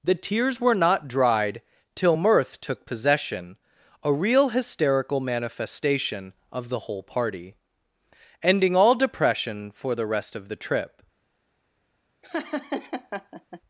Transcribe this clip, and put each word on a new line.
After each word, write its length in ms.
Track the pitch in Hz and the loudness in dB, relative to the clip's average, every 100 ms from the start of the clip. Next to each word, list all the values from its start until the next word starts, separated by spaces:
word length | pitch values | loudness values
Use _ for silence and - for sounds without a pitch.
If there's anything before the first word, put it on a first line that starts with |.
The 120 | 156 | 0
tears 440 | 185 - 214 262 247 | -2 0 0 0 0
were 160 | 240 | 0
not 320 | 214 170 196 143 | 4 2 2 -2
dried 540 | 127 123 110 104 104 _ _ _ | 2 4 4 0 -4 _ _ _
till 220 | - 180 | 0 2
mirth 460 | 160 196 196 123 - | 2 4 4 2 -8
took 240 | - 131 | -8 -8
possession 720 | - 113 131 147 - 98 87 95 _ _ _ _ | -6 -2 2 0 0 -8 -10 -20 _ _ _ _
a 120 | 147 | -2
real 360 | 147 202 262 277 | 0 4 4 4
hysterical 720 | 226 247 - 147 135 131 139 | 0 -2 0 2 2 0 -4
manifestation 1120 | 131 120 117 - 110 - 147 139 - 104 95 _ _ | -2 -4 -4 -6 -6 -2 0 0 -2 -6 -10 _ _
of 160 | 127 120 | -10 -6
the 100 | 120 | -8
whole 240 | - 101 | -6 -10
party, 520 | - 127 117 92 90 _ _ _ _ _ _ _ - _ | -4 -2 -2 -4 -14 _ _ _ _ _ _ _ -20 _
ending 360 | 170 196 185 180 | 2 4 4 6
all 180 | 214 | 6
depression 760 | 240 262 - 139 110 - 104 104 | 6 0 2 2 2 -4 -8 -12
for 200 | - 135 | -8 -4
the 100 | 117 | -2
rest 320 | 107 107 - 107 | -2 -2 -4 -12
of 120 | 98 | -10
the 80 | 107 | -10
trip. 460 | - 127 - _ _ _ _ _ _ _ _ _ _ _ _ _ - 330 - 285 - 269 - - _ 196 _ 214 _ 175 | -2 -2 -2 _ _ _ _ _ _ _ _ _ _ _ _ _ -8 -8 -6 -10 -6 -8 -6 -12 _ -12 _ -20 _ -20